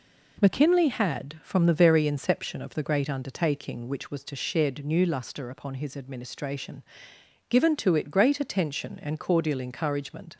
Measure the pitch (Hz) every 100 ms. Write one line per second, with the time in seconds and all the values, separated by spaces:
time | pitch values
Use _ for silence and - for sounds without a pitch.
0 | _ _ _ - 196 - 320 359 320 -
1 | 190 131 135 156 - 180 170 160 170 160
2 | 151 143 - - - - 131 - 139 147
3 | 139 135 131 - 165 143 - 123 120 135
4 | - 143 - 139 - 165 147 131 143 160
5 | 180 139 - - 123 131 143 135 147 147
6 | 127 131 120 - 139 139 - 139 - -
7 | - - _ _ _ 240 320 302 190 160
8 | 143 190 247 285 277 202 156 143 - 147
9 | 147 151 - 170 151 135 127 - 156 143
10 | 139 110 -